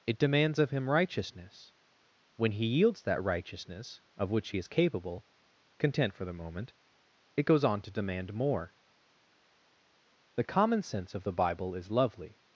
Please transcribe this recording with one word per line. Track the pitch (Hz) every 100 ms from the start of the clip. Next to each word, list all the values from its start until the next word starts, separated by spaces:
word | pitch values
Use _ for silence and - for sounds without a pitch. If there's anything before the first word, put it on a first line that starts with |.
| -
It | 113
demands | 143 143 156 156
of | 147
him | 139 131
righteousness; | 151 185 - - 90 90 - - _ _ _ _ _ _
when | - 113
he | 104
yields | 113 131 220 196
that | - 76
righteousness | 95 87 - - - 87 120 - _ -
of | 95
which | 110 -
he | 95
is | -
capable, | - 170 104 87 87 - _ _ _ _ _
content | 143 139 117
for | -
the | 92
moment, | 87 82 87 120 _ _ _ _ _ _ -
it |
goes | 147 156
on | 135 104
to | -
demand | 107 98 92 92
more: | 104 139 113 - _ _ _ _ _ _ _ _ _ _ _ _ _ _ _ _
the | -
common | 117 185 220 226
sense | - 101 87
of | 98
the | 98 92
Bible | 87 87 92
is | 92 90
lovely. | 117 127 - 78 - _